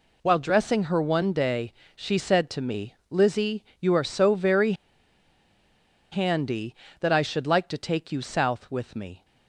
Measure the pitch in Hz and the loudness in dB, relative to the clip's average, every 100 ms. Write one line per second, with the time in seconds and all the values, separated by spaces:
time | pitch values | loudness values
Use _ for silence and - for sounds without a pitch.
0 | _ _ 185 175 139 196 - 226 160 175 | _ _ 2 2 4 2 2 -2 0 0
1 | 151 160 190 160 131 120 117 _ - - | 2 0 0 0 0 -2 -6 _ -20 -16
2 | - 196 - 180 156 - 127 104 107 _ | -4 -4 2 2 2 -6 -4 -6 -8 _
3 | _ 180 202 214 214 214 _ _ 180 175 | _ 2 2 2 -4 -6 _ _ 0 2
4 | 139 - 196 202 185 190 214 196 _ _ | 0 2 2 4 2 2 2 -2 _ _
5 | _ _ _ _ _ _ _ _ _ _ | _ _ _ _ _ _ _ _ _ _
6 | _ 196 185 165 131 117 110 - - - | _ -4 0 0 -2 -4 -6 -12 -20 -6
7 | 170 156 147 156 135 175 - 151 - 160 | 0 0 0 -4 0 0 0 -10 -4 -6
8 | - 143 - - 131 120 - 127 117 110 | -4 -8 -4 -2 -2 -2 -6 -8 -8 -12
9 | 95 90 _ _ | -12 -16 _ _